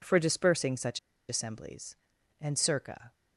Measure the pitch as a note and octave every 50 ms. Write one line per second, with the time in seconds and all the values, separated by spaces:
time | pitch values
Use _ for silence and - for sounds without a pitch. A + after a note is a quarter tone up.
0 | - - F#3+ F3+ D#3+ D#3+ - - - F#3 E3+ - - C3+ C3 B2+ - B2 - -
1 | _ _ _ _ _ - A#2+ - - A2+ A2 G#2 - - - - - - - _
2 | _ _ _ _ _ _ _ _ D3+ D3 C#3+ - - - D3+ C3+ - - - -
3 | - A#2+ _ _ _ _ _